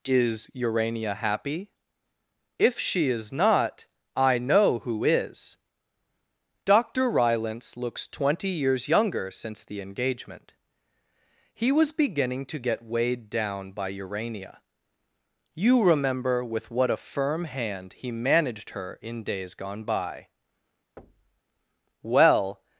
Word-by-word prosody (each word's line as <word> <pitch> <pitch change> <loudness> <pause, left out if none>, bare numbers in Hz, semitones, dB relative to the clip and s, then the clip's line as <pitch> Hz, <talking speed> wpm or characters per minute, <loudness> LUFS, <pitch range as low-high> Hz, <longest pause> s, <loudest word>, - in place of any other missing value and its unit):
'Is 120 -4 +2
Urania 115 -3 -1
happy?' 145 - -3 0.9
'If 240 - +4
she 165 -7 +2
is 110 -4 -3
not, 195 +9 +2 0.3
I 130 -2 +4
know 140 - +4
who 115 -3 -4
is. - - 0 1.1
Doctor 240 +5 +4
Rylance 115 - 0
looks 120 -1 -2
twenty 150 +7 0
years 135 -8 +1
younger 170 - +2
since 110 +1 -7
the 105 -1 -8
engagement. 120 +6 -5 1.0
He 240 +4 +1
was 310 +1 +4
beginning 140 - 0
to 155 - -5
get 120 -2 -2
weighed 115 0 -2
down 100 -4 -3
by 95 -1 -5
Urania. 100 +1 -7 0.9
You 230 +9 +4
remember 130 -7 +2
with 115 -1 -6
what 125 +1 +2
a - - 0
firm 150 +5 -3
hand 105 - -6
he 125 - -8
managed 120 -1 +1
her 90 - -8
in 115 +1 -8
days 95 -3 -4
gone 100 +3 -8
by! - - -4 1.7
Well 95 +1 +4
125 Hz, 115 wpm, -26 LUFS, 110-150 Hz, 1.7 s, If